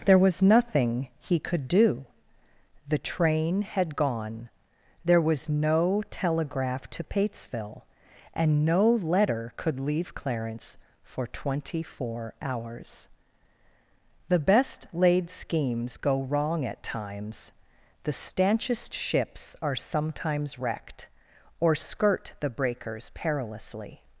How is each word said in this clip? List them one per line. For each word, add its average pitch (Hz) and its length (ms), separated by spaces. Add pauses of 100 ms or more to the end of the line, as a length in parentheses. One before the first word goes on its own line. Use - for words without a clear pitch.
There 190 120
was 185 240
nothing 139 680 (100)
he - 180
could 147 300
do. 165 380 (840)
The 147 100
train 160 640
had 185 340
gone; 113 540 (560)
there 175 160
was 156 260
no 160 640
telegraph 135 840
to - 120
Patesville, 117 800 (480)
and 151 320
no 190 280
letter 165 640
could 139 220
leave 151 360
Clarence 113 600 (280)
for - 240
twenty 147 560
four 117 580
hours. 117 680 (1160)
The 180 120
best 202 520
laid 175 380
schemes 123 680
go 135 260
wrong 147 420
at 104 160
times 104 720 (520)
the 147 100
stanchest - 840
ships - 680
are 143 140
sometimes 151 840
wrecked, - 520 (500)
or 160 160
skirt - 640
the 143 100
breakers 120 640
perilously. 113 880 (180)